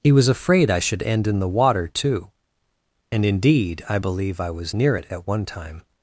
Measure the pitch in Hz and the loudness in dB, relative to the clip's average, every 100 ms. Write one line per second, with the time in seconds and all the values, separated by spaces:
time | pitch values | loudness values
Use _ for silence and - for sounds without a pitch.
0 | 143 139 127 123 - 185 135 87 - 95 | 6 6 4 0 2 2 4 0 -2 -4
1 | - 113 107 101 92 98 131 104 85 - | -2 0 0 0 0 2 2 2 -4 -4
2 | 143 117 95 _ _ _ _ _ _ _ | -2 -2 -6 _ _ _ _ _ _ _
3 | _ 113 104 98 127 151 90 - - 101 | _ 0 0 2 4 2 0 -6 -4 -4
4 | 95 92 98 90 87 82 85 104 143 110 | -2 -4 -4 -4 -6 -6 -6 0 0 0
5 | - 90 87 107 101 95 90 82 _ _ | -6 -10 -4 -4 -4 -8 -12 -14 _ _